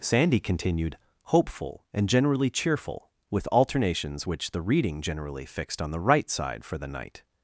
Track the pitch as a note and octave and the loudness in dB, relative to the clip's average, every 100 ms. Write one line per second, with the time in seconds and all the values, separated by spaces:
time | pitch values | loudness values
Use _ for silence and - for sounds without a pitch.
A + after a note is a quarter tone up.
0 | - A#2 E3+ B2 - F2 F#2+ E2 E2 - | 2 4 4 4 2 0 0 0 -2 -4
1 | _ _ - E3+ E3 - C#2 - _ G#2 | _ _ 2 2 2 -6 -10 -10 _ -2
2 | G2+ B2 C#3+ C#3 C3 - E3 D3 - - | 4 4 4 2 0 0 -2 -2 -4 -10
3 | _ _ _ G2+ - A#2+ C3 C#3 G2 E2+ | _ _ _ -4 4 4 4 2 2 0
4 | D2+ D2 F#2 D#2+ - F2+ F2 D#3 A2 D2+ | -4 -6 -4 -4 -4 -6 0 0 0 -4
5 | D2+ D2+ D2 C2+ C#2 - D2+ - D2+ D#2+ | -6 -6 -6 -8 -8 -8 -8 -6 -4 -2
6 | G2 D3 - - C#2 A1+ - D#2 C#2 C2+ | 2 2 0 -6 -6 -8 -10 -10 -8 -10
7 | G#1+ - _ _ | -12 -18 _ _